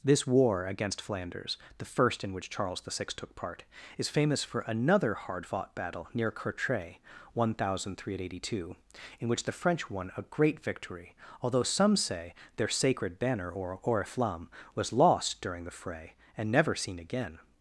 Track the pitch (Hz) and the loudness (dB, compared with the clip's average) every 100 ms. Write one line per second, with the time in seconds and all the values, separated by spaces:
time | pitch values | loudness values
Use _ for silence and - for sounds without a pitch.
0 | 135 143 - 127 127 92 92 101 104 - | 6 6 8 8 8 4 0 -2 -2 -2
1 | - 101 87 95 - - - - - - | -4 -4 -4 -8 -8 -10 -12 -12 -4 4
2 | 120 - 101 92 - - 98 90 - - | 4 4 -4 -6 -6 -4 -2 -2 -6 -6
3 | 101 - - - 90 - - - - - | -6 -6 -10 -8 -8 -8 -16 -20 -14 -6
4 | 127 156 151 139 - 120 - 113 131 202 | 0 2 4 2 0 -4 -2 0 4 4
5 | 139 95 - 90 85 101 - - 90 87 | 4 -2 -4 -8 -4 -4 -4 -6 -6 -6
6 | - 117 113 - 110 - - 117 85 - | -6 -2 -2 -2 -6 -4 -2 -2 -4 -16
7 | - - - 120 113 107 101 95 101 90 | -20 -20 -8 0 0 2 -2 -2 -4 -8
8 | - 95 92 90 - 107 85 - _ - | -6 -6 -6 -8 -6 -6 -6 -12 _ -20
9 | - - 117 117 - - 175 170 - 98 | -20 -6 -2 0 -2 0 0 0 -2 -6
10 | 92 - 104 - 151 151 - 95 - 87 | -6 -10 -8 2 4 4 -6 -6 -10 -14
11 | 87 _ - - 127 127 120 - 202 196 | -14 _ -20 -4 0 2 2 4 4 4
12 | - 90 85 - - - 107 - 135 123 | 0 -4 -8 -16 -14 -2 -2 2 2 2
13 | 98 85 123 120 87 90 90 92 - 110 | -4 -2 -2 -2 -4 -4 -6 -4 0 0
14 | 90 - 113 85 85 - - - 101 113 | 0 0 -2 -2 -10 -16 -10 -4 -2 6
15 | 147 113 - - 98 87 87 - 95 80 | 6 6 0 -6 -8 -8 -10 -10 -10 -10
16 | 82 _ - - 107 127 156 95 - 87 | -14 _ -16 -6 2 2 2 -2 -4 -8
17 | 85 123 98 80 _ _ | -6 -6 -6 -10 _ _